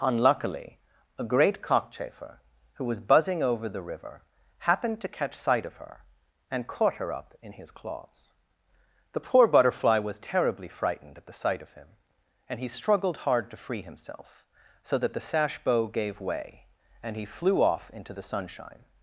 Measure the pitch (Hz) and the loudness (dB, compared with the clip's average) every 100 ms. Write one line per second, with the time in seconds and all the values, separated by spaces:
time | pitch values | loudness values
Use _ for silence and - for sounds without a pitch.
0 | 135 117 127 143 101 73 - - _ _ | 2 6 6 4 -2 -6 -10 -20 _ _
1 | _ - 117 127 170 196 - 127 - - | _ -8 0 4 4 2 0 0 0 -12
2 | - - - - _ _ _ - 123 110 | -12 -12 -18 -18 _ _ _ -8 -6 -6
3 | 98 143 160 175 131 117 113 98 85 80 | 6 6 6 0 0 0 -4 -6 -8 -10
4 | 53 64 _ _ _ _ - 180 226 220 | -12 -16 _ _ _ _ 0 0 -2 -6
5 | - - 139 - - 123 85 - - - | -8 -6 -6 -4 0 0 0 -12 -18 -18
6 | - _ _ _ _ 131 120 - 214 - | -20 _ _ _ _ -8 -8 0 0 0
7 | 87 69 - - 113 - 80 - 104 65 | -6 -6 -10 -20 -18 -16 -18 -14 -10 -10
8 | - - - _ _ _ _ _ _ _ | -12 -20 -20 _ _ _ _ _ _ _
9 | _ 151 - 262 220 143 123 - 123 110 | _ -8 4 6 8 8 6 4 4 4
10 | 104 101 - 190 139 101 90 - 95 85 | 0 -6 -4 0 0 -2 -12 -4 -2 -2
11 | 71 71 - - 110 92 78 - 73 - | -10 -18 -16 -4 -2 -2 -8 -20 -20 -20
12 | _ _ _ _ _ 120 123 - - 202 | _ _ _ _ _ -8 -8 -4 0 2
13 | 190 160 - 123 110 - - 117 87 73 | 2 -2 0 0 -2 -14 -8 -8 -8 -14
14 | - - - - _ _ _ _ - 131 | -16 -16 -20 -20 _ _ _ _ -4 0
15 | 120 120 - 156 151 - 135 120 113 113 | 0 -4 -2 0 0 -2 0 2 0 -2
16 | 104 98 95 80 - - _ _ _ - | -4 -6 -6 -6 -8 -18 _ _ _ -12
17 | 117 110 104 - 180 185 104 82 - 110 | -10 -8 -10 -2 0 4 2 2 -6 -14
18 | - 98 - 104 90 - 82 - - _ | -12 -12 -6 -6 -6 -12 -16 -20 -20 _